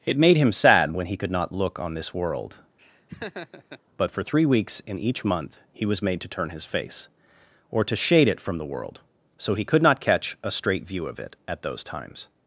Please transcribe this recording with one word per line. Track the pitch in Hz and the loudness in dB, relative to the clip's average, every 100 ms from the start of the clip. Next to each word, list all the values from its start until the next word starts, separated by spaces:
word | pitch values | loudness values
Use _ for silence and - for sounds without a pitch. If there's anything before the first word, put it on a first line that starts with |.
It | - 139 | 0 4
made | 165 | 6
him | 160 131 | 6 4
sad | - 139 98 76 | 6 8 8 4
when | 85 87 | -2 -4
he | 98 | -4
could | 95 | -2
not | 92 85 | -2 -4
look | 92 95 - | -2 -4 -4
on | 85 | -8
this | 80 - | -6 -8
world, | 90 87 69 55 - _ _ _ _ _ - 208 185 170 - _ 135 _ - | -4 -4 -4 -8 -16 _ _ _ _ _ -12 -12 -12 -16 -20 _ -20 _ -4
but | 185 | -2
for | - | -2
three | 92 151 156 | 0 2 4
weeks | 120 - - - | 4 2 -8 -8
in | 95 | -4
each | 113 131 | -4 -2
month | 104 87 73 - _ | -2 -2 -4 -14 _
he | - | -6
was | 104 101 | -2 0
made | 101 90 | -2 -4
to | - | -6
turn | - 82 | -6 -6
his | 80 - | -8 -6
face, | 87 - - - _ _ _ _ _ _ | -6 -6 -10 -12 _ _ _ _ _ _
or | 117 | -4
to | 107 113 | -2 -2
shade | - 170 127 | 4 6 4
it | - | 2
from | - 85 | -6 -6
the | 73 | -6
world, | 65 50 - _ _ _ _ | -8 -10 -14 _ _ _ _
so | - 107 | -4 -2
he | |
could | 104 156 | 2 4
not | 160 135 | 4 4
catch | - 87 - - | 2 2 0 -8
a | 101 | -6
straight | - 107 95 87 | -4 -2 -2 -4
view | 92 73 | -8 -8
of | 60 | -10
it | 50 - - | -14 -14 -12
at | 85 | -8
those | 78 62 | -8 -8
times. | - 76 50 - - _ | -10 -10 -12 -16 -20 _